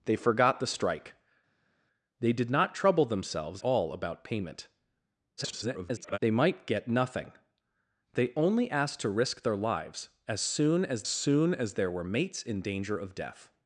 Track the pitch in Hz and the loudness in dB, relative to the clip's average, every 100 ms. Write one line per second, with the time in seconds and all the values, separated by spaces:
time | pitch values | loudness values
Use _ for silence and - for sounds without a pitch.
0 | - 110 120 113 127 - 127 - 95 80 | 2 2 2 4 4 4 -4 0 -2 -2
1 | - - _ _ _ _ _ _ _ _ | -10 -20 _ _ _ _ _ _ _ _
2 | _ _ 117 120 120 139 196 - 196 170 | _ _ -2 0 0 2 0 4 4 4
3 | 131 101 - 82 78 92 123 123 80 80 | 2 0 -2 -6 -6 -4 2 2 0 -4
4 | 90 80 - 113 85 67 - _ _ _ | -6 -6 -6 -6 -4 -10 -20 _ _ _
5 | _ _ _ - - - - - 87 - | _ _ _ -10 -8 -6 -6 -6 -6 -8
6 | - 101 117 110 160 190 - 107 - 120 | -6 -2 2 4 2 0 -4 -4 0 0
7 | 127 95 73 - _ _ _ _ _ _ | 0 -4 -8 -18 _ _ _ _ _ _
8 | _ - 123 - 170 226 247 143 143 - | _ 0 0 2 2 2 0 0 -2 -2
9 | 113 101 135 - 120 101 107 85 78 - | 0 2 0 0 -2 0 0 -2 -4 -14
10 | - _ - 104 - - 151 170 185 123 | -16 _ -6 -4 -2 2 2 2 0 -4
11 | - - - 143 165 175 113 104 92 90 | -4 -2 2 4 4 2 -2 0 0 -2
12 | 87 113 190 - 120 98 95 98 98 104 | -2 -2 -2 -6 -6 -4 -2 -4 -2 -4
13 | 95 95 65 - - _ | -6 -8 -10 -10 -20 _